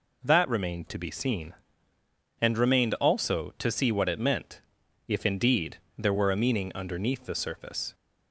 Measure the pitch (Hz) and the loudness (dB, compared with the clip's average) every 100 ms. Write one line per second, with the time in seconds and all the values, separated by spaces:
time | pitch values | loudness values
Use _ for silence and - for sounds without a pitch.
0 | _ _ 123 165 - 113 90 87 82 92 | _ _ 4 4 4 0 0 -2 -6 -6
1 | 82 - 135 101 78 - _ _ _ _ | -6 -4 -2 -2 -6 -14 _ _ _ _
2 | _ _ _ _ 117 113 123 131 120 - | _ _ _ _ 0 4 4 4 2 2
3 | 147 214 - 87 82 - 120 - 127 101 | 2 2 0 -2 -2 -4 -4 0 0 2
4 | 90 87 127 117 - - _ _ _ _ | 0 0 -2 -2 -6 -20 _ _ _ _
5 | - 104 104 98 120 120 78 - _ - | -4 -2 0 0 2 2 -2 -10 _ -2
6 | 107 98 98 95 123 110 95 92 90 90 | 0 2 2 2 0 0 -4 -6 -6 -2
7 | 110 135 - 87 - 80 - - - _ | -2 -4 -6 -6 -6 -8 -10 -10 -10 _
8 | _ _ _ | _ _ _